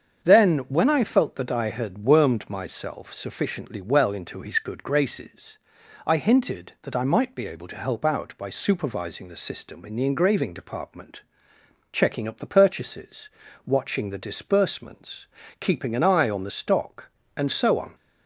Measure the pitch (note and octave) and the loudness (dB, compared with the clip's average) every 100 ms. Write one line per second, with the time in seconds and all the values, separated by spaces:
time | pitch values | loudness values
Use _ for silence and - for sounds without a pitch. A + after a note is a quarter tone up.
0 | _ _ D#3+ G#3+ G3+ D3+ B2+ C3+ A#3+ D4+ | _ _ 8 8 8 2 2 2 4 2
1 | A3 G3+ D#3+ - B2+ A#2+ A2 A2 A2 F#2+ | 2 2 2 -2 -4 -2 -2 -2 -6 -2
2 | G#2+ D#3 C#3+ A2+ - G2 F#2 - F#2+ - | 4 6 6 2 -4 -8 -8 -10 -10 -12
3 | - - - - C#3 - - G#2 F#2+ C#3+ | -14 -12 -12 -6 -6 -6 -10 -10 2 2
4 | A2+ G2+ F2 G2 G#2 - - F2+ - C#3+ | 2 -2 -8 -10 -6 -6 -6 -10 -2 0
5 | C#3 - - _ - - _ _ - - | 0 -6 -14 _ -20 -20 _ _ -20 -10
6 | - D#3 G3 B3+ - F#2 F2+ _ - B2+ | -2 0 4 2 2 -8 -10 _ -6 -4
7 | C3 F3+ C4 - G2 D#2+ F2 - B2+ A2+ | 0 0 0 -6 -10 -10 -12 -8 -4 -2
8 | D#3 B2+ D2+ - G2+ - - F#3+ C#3 G#2 | 0 -2 -6 -10 -10 -4 0 0 0 -4
9 | F2 - F#2 F2 - - - D#2 G#2 A2 | -6 -8 -14 -12 -8 -10 -10 -16 -8 -2
10 | C3+ C3+ F#3 G#3 A#2 F2 - F#2 C#2+ F2 | -2 2 2 2 -2 -6 -10 -10 -10 -14
11 | - - _ _ _ _ _ _ _ - | -18 -20 _ _ _ _ _ _ _ 0
12 | - - A2 A2 C3+ G3 G2 - A#2+ - | 0 0 -8 -8 2 6 6 4 -8 -10
13 | - - - _ - - - C3 B2+ - | -14 -20 -20 _ -20 -18 -2 -2 0 -4
14 | G#2 F#2+ G#2 - - G3+ - - - - | -4 -6 -8 -10 0 2 2 -2 -12 -18
15 | - - - - - - - D3+ B2+ A#2 | -18 -20 -20 -20 -20 -6 -2 0 0 2
16 | F3 F3+ B2 G2+ F#2+ - - F#3+ - - | 4 4 2 0 -6 -8 0 0 0 -16
17 | - _ _ - C#3+ - A#3 C3 E2+ - | -20 _ _ -4 -2 0 2 0 -2 -16
18 | _ _ | _ _